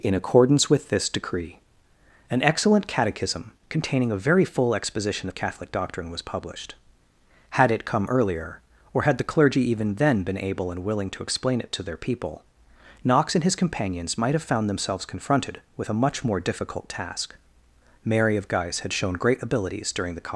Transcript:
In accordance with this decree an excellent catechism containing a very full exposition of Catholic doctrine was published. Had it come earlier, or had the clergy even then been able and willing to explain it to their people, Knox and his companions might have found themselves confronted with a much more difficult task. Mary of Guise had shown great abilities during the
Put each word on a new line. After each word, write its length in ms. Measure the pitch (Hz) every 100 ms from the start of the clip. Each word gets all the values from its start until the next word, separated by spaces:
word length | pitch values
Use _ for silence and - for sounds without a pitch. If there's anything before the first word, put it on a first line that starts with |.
In 120 | 107
accordance 520 | 95 - 127 127 143 -
with 220 | 143 -
this 200 | 104 -
decree 500 | - - 90 82 - _ _ _ _ _ _ _
an 120 | 123
excellent 460 | 139 156 208 208 -
catechism 640 | - 107 - 95 85 110 _ _
containing 440 | 160 - 135 123
a 140 | 101 113
very 200 | 185 165
full 280 | - 123
exposition 540 | 104 - 113 104 -
of 80 | 92
Catholic 380 | - 98 - 90
doctrine 400 | 98 92 - 82
was 100 | 85
published. 540 | - 92 87 - - - _ _ _ _ _ _ _
Had 200 | - 127
it 140 | 110
come 200 | - 110 98
earlier, 520 | 127 104 80 82 - _ _ _
or 100 | 135
had 140 | 143 127
the 60 |
clergy 380 | - - 147 135
even 340 | 120 110 107
then 280 | 101 147 110
been 140 | 90 95
able 340 | 98 95 90
and 120 | 87
willing 260 | 92 107 95
to 120 | -
explain 380 | 95 - 131 123
it 100 | -
to 120 | -
their 140 | 92 80
people, 460 | - 120 85 78 _ _ _ - - -
Knox 280 | - 127 156
and 120 | 180
his 100 | 175
companions 600 | - 175 - 98 87 85 -
might 180 | 117
have 80 | 156
found 260 | - 120 107
themselves 360 | 98 - 95
confronted 560 | - 92 - 139 - - _ -
with 120 | 110
a 100 | 110
much 240 | 139 -
more 180 | 123 95
difficult 480 | 87 - 98 - -
task. 480 | - 87 - - - _ _ _ _ _ _
Mary 320 | 113 110 110 104
of 120 | 98
Guise 320 | 101 87 -
had 120 | 95
shown 200 | - 98
great 260 | 87 113 127
abilities 500 | 117 131 92 98 98
during 220 | - 90
the 80 | 82 -